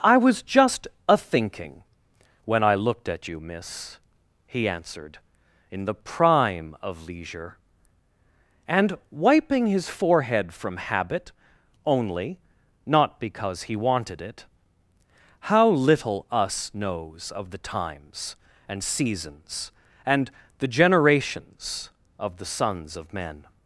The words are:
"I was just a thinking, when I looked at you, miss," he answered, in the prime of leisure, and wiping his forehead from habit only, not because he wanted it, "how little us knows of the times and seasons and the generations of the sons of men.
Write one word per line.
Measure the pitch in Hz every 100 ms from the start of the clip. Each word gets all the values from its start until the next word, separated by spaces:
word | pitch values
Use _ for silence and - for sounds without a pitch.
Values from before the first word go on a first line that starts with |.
"I | 208 254
was | 254 220
just | - 262 262 - - _ -
a |
thinking, | 208 - 139 107 - 80 69 _ _ _ _ _ _
when | - 110
I | 107
looked | 101 113 113 -
at | 82 -
you, | 82
miss," | 80 85 - - - - _ _ _ _ _
he | 127 107
answered, | 87 80 85 76 - _ _ _ _ _
in | 95 98
the |
prime | 104 - - 165 156 117 87 80 76
of | 101 82 80
leisure, | 87 82 85 87 - _ _ _ _ _ _ _ _ _ _ -
and | 180 202 180 _
wiping | 147 196 302 - 269
his | 226 196 165
forehead | - 180 170 120 113 87
from | - 104 90
habit | - 101 90 180 - _ _ _ _ _
only, | 156 135 110 87 110 185 _ _ _ _
not | - 151 143 _
because | 110 - 101 90
he | - 107
wanted | 120 127 107 82
it, | 90 - - _ _ _ _ _ _ _ _ _ -
"how | 214 226
little | 156 131 151 117 98 -
us | 117 98 - -
knows | 104 101 85 80 80 -
of | 98 92
the | 92
times | - 104 85 73 73 - - - _ _ -
and | 101
seasons | - - 131 95 78 73 _ - - _ _ _
and | - 139 127 - _ _
the | 131
generations | 120 175 185 147 147 - - - _ - - - _ _ -
of | 101 90
the | 92
sons | - 120 92 78 82
of | 78
men. | 101 85 76 - _